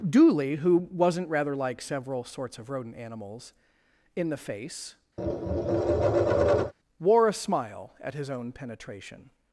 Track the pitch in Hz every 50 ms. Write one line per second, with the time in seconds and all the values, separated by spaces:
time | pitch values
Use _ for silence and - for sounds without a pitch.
0 | 220 165 139 254 330 330 202 147 139 135 147 143 151 180 175 170 180 - 185 165
1 | 175 180 165 180 185 156 160 147 147 147 139 139 131 127 123 123 - - 147 139
2 | 123 131 135 123 120 - - - 131 117 - - 107 123 139 131 123 113 113 131
3 | 117 113 113 110 104 101 107 123 - - _ _ _ _ _ _ _ _ _ _
4 | _ _ _ - 175 160 147 135 - - 113 101 120 170 - - - - - _
5 | _ _ _ - - - - - - - - - - - - - - - - -
6 | - - - - - - - - - - - - - - - _ _ _ _ _
7 | 160 185 220 233 226 214 190 - - - 185 147 123 104 101 95 95 - _ _
8 | - 135 123 147 143 135 135 123 120 120 127 - 135 120 113 - - - 107 98
9 | - - - 90 90 135 _ _ _ _